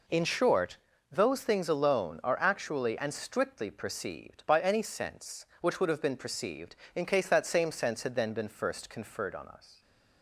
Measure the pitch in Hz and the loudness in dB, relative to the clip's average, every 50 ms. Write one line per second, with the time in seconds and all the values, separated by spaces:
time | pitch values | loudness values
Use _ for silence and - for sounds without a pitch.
0 | _ _ - 165 170 - - - 254 240 135 92 90 - - _ _ _ _ _ | _ _ 0 2 2 0 2 4 4 6 6 4 2 0 -6 _ _ _ _ _
1 | _ _ 139 160 202 254 269 254 - - 214 196 175 160 160 139 147 143 139 117 | _ _ 2 4 4 4 4 0 0 0 0 2 2 0 2 4 4 4 4 4
2 | 95 78 - - - 120 131 - 165 185 196 - - - 160 135 123 117 113 - | 2 -2 -6 -4 0 0 0 2 2 0 0 0 -6 -6 -4 0 0 0 -2 -2
3 | 139 147 143 - - - - 240 269 262 - - 110 98 - - - 98 - - | -4 -6 -6 -8 -12 -4 0 0 0 0 -2 -6 -6 -6 -6 -6 -6 -6 -6 -6
4 | - 107 82 64 53 - - - - - 151 160 170 190 202 226 202 - - - | -6 -8 -8 -8 -12 -18 -20 -10 2 4 4 4 4 2 0 0 -2 -4 -6 -6
5 | 101 80 - - - - - - - _ - _ - 175 - - 185 165 156 135 | -6 -8 -8 -12 -14 -14 -14 -14 -16 _ -14 _ 0 0 2 2 0 0 2 0
6 | - 143 131 - - 120 - - - 98 76 71 85 - - _ - - _ 175 | 0 -2 -2 -2 -6 -8 -6 -6 -6 -6 -6 -8 -12 -14 -16 _ -20 -8 _ -4
7 | 175 - 196 190 180 - 180 160 147 - - 175 165 160 - - - 120 113 - | -2 2 2 0 4 4 4 4 4 2 2 2 2 2 -2 -2 -2 -2 -2 -2
8 | - 131 123 127 113 107 107 110 107 104 - - - 87 82 - - - - 120 | -6 -4 -2 0 -2 0 -2 -4 -4 -6 -4 -4 -2 -2 -2 -4 -12 -12 -12 -12
9 | 107 - - - 104 90 85 76 69 - - - - - - _ _ _ _ _ | -12 -10 -6 -6 -6 -6 -6 -8 -12 -14 -18 -20 -20 -20 -20 _ _ _ _ _
10 | _ _ _ _ | _ _ _ _